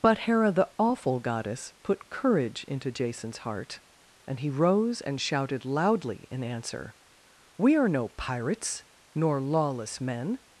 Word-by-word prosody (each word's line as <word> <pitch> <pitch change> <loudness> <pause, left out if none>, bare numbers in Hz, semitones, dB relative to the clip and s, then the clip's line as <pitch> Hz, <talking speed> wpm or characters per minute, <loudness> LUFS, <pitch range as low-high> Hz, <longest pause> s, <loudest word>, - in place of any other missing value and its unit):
But 225 -1 +7
Hera 225 -2 +4
the 190 0 +3
awful 215 - +2
goddess 115 -1 -4
put 200 - -2
courage 160 - +1
into 135 -1 -5
Jason's 120 -2 -5
heart, 110 -5 -8 0.4
and 135 -1 -6
he 145 +2 -2
rose 190 - +3
and 140 -1 -4
shouted 135 -4 0
loudly 160 +12 +1
in 130 0 -5
answer: 115 -1 -7 0.6
"We 260 - +7
are 275 -5 +5
no 130 - 0
pirates, 125 -3 -3 0.3
nor 155 -2 +2
lawless 135 -6 -1
men. 130 - -3
140 Hz, 140 wpm, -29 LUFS, 125-200 Hz, 0.6 s, But